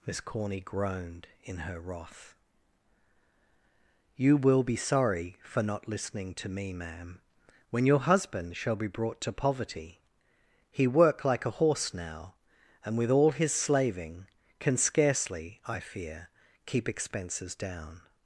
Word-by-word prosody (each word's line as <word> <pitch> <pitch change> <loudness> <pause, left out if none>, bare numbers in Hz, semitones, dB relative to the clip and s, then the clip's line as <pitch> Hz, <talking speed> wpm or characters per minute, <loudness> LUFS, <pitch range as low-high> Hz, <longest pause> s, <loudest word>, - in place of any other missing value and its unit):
Miss - - -5
Corny 100 -4 -6
groaned 95 -3 -6 0.2
in 95 - -10
her 85 +1 -8
wrath. 85 -1 -13 1.8
"You 140 +3 +6
will 135 -2 +5
be 120 -2 -1
sorry 100 - 0
for 120 - -2
not 105 -1 -4
listening 105 -3 -6
to 100 - -7
me, 95 0 -7
ma'am, 85 0 -12 0.5
when 120 +2 +1
your 145 +1 +7
husband 135 - +1
shall 115 - -1
be 110 +1 -4
brought 115 +3 -5
to - - -3
poverty. 115 - -4 0.7
He 135 - +3
work 155 +4 +6
like 130 -3 +1
a 120 - -1
horse 155 +1 +2
now, 85 0 -11 0.5
and 110 +2 -4
with 115 +1 +1
all 145 +4 +7
his 155 -2 +1
slaving, 95 - 0 0.3
can 135 -3 +1
scarcely, 130 - +2
I - - -5
fear, 80 +1 -11 0.4
keep - - -2
expenses 90 -1 -6
down." 85 -4 -10
100 Hz, 140 wpm, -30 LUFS, 90-130 Hz, 1.8 s, your